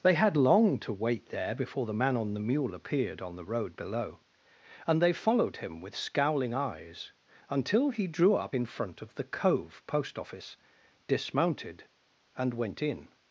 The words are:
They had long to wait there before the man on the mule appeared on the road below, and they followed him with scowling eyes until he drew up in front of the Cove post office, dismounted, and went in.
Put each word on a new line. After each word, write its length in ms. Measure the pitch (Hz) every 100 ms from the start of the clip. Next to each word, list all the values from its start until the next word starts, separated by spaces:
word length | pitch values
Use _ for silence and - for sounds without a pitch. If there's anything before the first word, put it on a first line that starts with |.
They 120 | 185
had 200 | 165 214
long 440 | 147 127 190 220 127
to 140 | -
wait 340 | 98 113 117 -
there 260 | 98 92
before 320 | 127 123 -
the 80 | 113
man 240 | 107 131 123
on 160 | 104
the 60 | 104
mule 340 | 107 147 123
appeared 480 | 87 - 147 104 80
on 140 | 90
the 100 | 87
road 300 | 87 117 101
below, 460 | 85 90 113 95 85 _ _ _ _ - - -
and 140 | 160
they 120 | 175
followed 440 | 170 - 240 113 -
him 220 | 98 82
with 160 | 95
scowling 580 | - - - 143 147 123
eyes 580 | 123 135 80 82 82 - _ _ - -
until 420 | 139 127 220 285
he 160 | 220 185
drew 260 | 156 180
up 220 | 165 98
in 120 | 127
front 360 | 120 - 98 85
of 140 | 107
the 80 | -
Cove 600 | - - 190 135 - - -
post 320 | 151 - -
office, 380 | - 95 - - _ _ _ _ -
dismounted, 760 | 131 - 131 170 151 90 85 - _ _ _ _
and 180 | - 131
went 300 | 117 110 -
in. 260 | 151 87 78 _ _